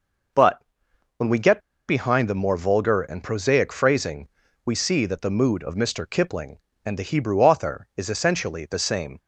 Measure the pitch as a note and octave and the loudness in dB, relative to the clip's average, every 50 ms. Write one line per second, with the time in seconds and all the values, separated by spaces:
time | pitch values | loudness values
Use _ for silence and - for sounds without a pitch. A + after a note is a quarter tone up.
0 | _ _ _ _ _ _ _ - C3 G#2+ - _ _ _ _ _ _ _ _ _ | _ _ _ _ _ _ _ 6 6 6 4 _ _ _ _ _ _ _ _ _
1 | _ _ _ _ A#2+ A2+ A#2+ A#2 A2 F3+ G#3+ - _ _ _ _ _ - - B2+ | _ _ _ _ 0 0 0 4 4 4 4 4 _ _ _ _ _ -4 -4 -2
2 | - B2 A#2+ C3+ B2 G2+ G2+ F#2+ F#2+ G2 F#2+ F2 E2+ G2 G2+ G#2+ G#2 A2+ A2 F#2+ | 0 2 2 2 2 0 -2 -2 0 0 -2 0 2 2 2 2 2 2 0 0
3 | E2+ - D#2 F2+ - - A2 G#2 F#2 C3+ C#3 C3+ G2+ - - - - C3 C#3+ C3 | -2 -6 -10 -12 -6 -6 -6 -2 0 2 2 2 2 0 -2 0 2 2 2 2
4 | - F2 D2+ C#2+ C#2+ _ _ _ _ _ _ _ _ B2 A#2 - - - F#3 D#3 | -2 -6 -8 -10 -14 _ _ _ _ _ _ _ _ -4 -4 -2 -2 0 0 0
5 | A2 F2+ F#2 - - G2 G2 G#2+ C3 C3 G#2+ F2 - - F2 G2 A#2 A2+ - - | 0 -2 -4 -4 -4 -4 0 2 2 2 0 -2 -4 -6 -4 -2 -4 -2 -4 -8
6 | G2+ _ - - F3 - - E2+ D#2 C2+ - - _ _ _ _ _ G#2+ G#2 F2+ | -10 _ -2 -2 -2 -2 -4 -8 -8 -10 -14 -20 _ _ _ _ _ -6 -6 -6
7 | F#2+ - D#3+ D3+ A#2+ A2 G2+ F#2+ A#2+ D3+ D#3+ - - D#2 C2 - - _ _ - | -6 -4 -4 -2 -2 0 2 6 6 6 4 4 -2 -8 -8 -8 -16 _ _ -10
8 | F#2+ F#2+ G#2 - - E3+ F3+ - - F#2 D#2+ E2+ D2+ - - F2+ - - A2+ F#2+ | -6 -6 -6 -2 0 -2 -2 -2 -4 -6 -8 -8 -8 -6 -6 -4 -2 -2 -4 -4
9 | D#2+ C#2 C2+ - _ | -4 -8 -12 -16 _